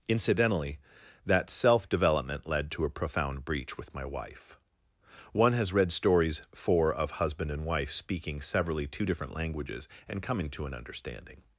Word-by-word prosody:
Incidentally 105 -9 +3 0.5
that - - +3
self 120 -5 +6
development 75 -3 +1
led 75 -1 -2
to - - -4
a - - +1
profound 70 -1 -4
breach 75 -6 -5
with - - -13
my 65 -2 -8
wife. 70 +2 -11 0.8
One 115 +4 +5
has 110 -6 0
read 95 -3 +4
stories 80 -2 +3
for 80 -2 +2
of - - -3
husband 75 0 -2
and 75 +1 -5
wife 80 -4 -2
speaking 80 -5 -1
severally 80 -2 +1
two 75 - -5
different - - -4
languages 80 -3 -6 0.2
and 100 -2 -6
coming 90 -5 -3
to 75 +1 -6
an 70 - -8
understanding. - - -11
80 Hz, 160 wpm, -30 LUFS, 75-90 Hz, 0.8 s, self